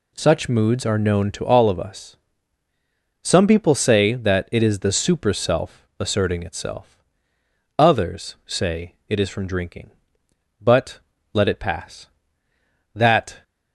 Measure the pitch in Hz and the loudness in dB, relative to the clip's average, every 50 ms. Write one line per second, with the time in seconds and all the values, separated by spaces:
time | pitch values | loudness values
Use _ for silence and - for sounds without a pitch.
0 | _ _ _ - - 151 160 156 - - 123 110 107 110 120 127 - 113 110 110 | _ _ _ 0 2 2 2 2 0 -2 0 0 2 0 0 -2 -2 -4 -2 0
1 | 104 104 104 101 101 101 - - - - 123 123 117 107 92 87 95 101 - - | 0 0 0 0 0 -2 -4 -6 -2 2 2 4 4 2 0 -4 -8 -12 -14 -20
2 | - - _ _ _ _ _ _ _ _ _ _ _ _ _ _ _ _ _ _ | -20 -20 _ _ _ _ _ _ _ _ _ _ _ _ _ _ _ _ _ _
3 | _ _ _ _ _ - - 175 202 202 220 214 - 165 143 - - - 117 104 | _ _ _ _ _ 4 4 4 6 6 4 4 4 2 0 2 2 2 4 4
4 | 104 104 120 127 110 104 95 95 - _ - 117 113 110 104 98 - 98 - - | 4 2 0 -2 0 0 0 0 -2 _ 0 2 2 2 0 0 -2 -2 -2 -2
5 | - - 180 151 - 107 92 - - - 87 - 92 - - _ _ _ _ _ | 0 0 -2 0 -2 -4 -4 -2 -4 -4 -2 -4 -4 -8 -12 _ _ _ _ _
6 | 95 - - 101 95 87 87 85 85 82 - - - - - - - _ _ _ | -8 -4 -2 -2 -2 -2 -4 -6 -8 -12 -14 -12 -10 -10 -12 -12 -16 _ _ _
7 | _ _ _ _ _ _ _ _ _ _ _ _ _ _ _ - 147 175 151 110 | _ _ _ _ _ _ _ _ _ _ _ _ _ _ _ 4 4 4 4 2
8 | 90 87 90 90 - - - _ _ - - - 107 87 82 85 85 85 _ _ | -2 -4 -6 -12 -14 -16 -18 _ _ -10 -6 -4 -4 -4 -4 -6 -10 -14 _ _
9 | _ _ 110 101 98 95 - 104 98 87 92 92 87 85 _ - - - _ _ | _ _ -2 -2 -2 -4 -4 -10 -8 -6 -6 -6 -6 -8 _ -20 -20 -20 _ _
10 | _ _ _ _ _ _ _ _ _ _ _ _ 104 113 120 135 - - - - | _ _ _ _ _ _ _ _ _ _ _ _ 2 4 4 4 2 -4 -20 -20
11 | _ _ _ _ _ _ _ 107 101 104 - _ - 104 80 80 - - - - | _ _ _ _ _ _ _ 0 0 0 -2 _ -6 -8 -8 -8 -10 -18 -20 -20
12 | - _ _ _ _ _ _ _ _ _ _ _ _ _ _ _ _ _ _ 104 | -20 _ _ _ _ _ _ _ _ _ _ _ _ _ _ _ _ _ _ 0
13 | 117 117 113 104 - - - - _ _ _ _ _ _ | 2 2 2 2 -2 -6 -20 -20 _ _ _ _ _ _